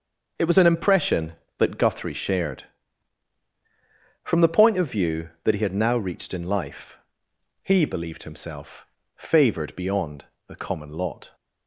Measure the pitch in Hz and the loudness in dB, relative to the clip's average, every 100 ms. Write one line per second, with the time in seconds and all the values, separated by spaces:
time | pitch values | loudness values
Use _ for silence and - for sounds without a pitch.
0 | _ _ _ - 170 175 170 165 - 190 | _ _ _ -4 2 6 6 4 2 2
1 | - 87 80 - _ _ 113 - 117 - | 2 0 -2 -10 _ _ 0 2 0 0
2 | 87 73 - 95 78 67 - _ _ _ | -8 -6 -2 -2 -2 -6 -16 _ _ _
3 | _ _ _ _ _ _ _ _ _ _ | _ _ _ _ _ _ _ _ _ _
4 | _ _ - 180 165 165 226 190 156 107 | _ _ -2 2 4 6 4 4 -2 0
5 | 85 80 82 _ - 101 104 98 113 123 | 0 -2 -6 _ -2 0 0 0 0 0
6 | 95 80 - 90 85 101 73 - - - | -2 -6 -6 -6 -2 -2 -2 -12 -20 -20
7 | _ _ _ _ _ _ - 196 147 85 | _ _ _ _ _ _ 0 2 2 -2
8 | 85 78 - 76 82 73 73 - _ _ | -6 -10 -10 -8 -8 -8 -14 -20 _ _
9 | _ _ - 160 131 90 73 - 90 98 | _ _ 0 4 4 0 -6 -4 -2 -2
10 | 78 73 - _ _ 85 - 87 73 78 | -4 -10 -18 _ _ -14 -6 -6 -6 -6
11 | 90 - - _ _ _ | -6 -6 -20 _ _ _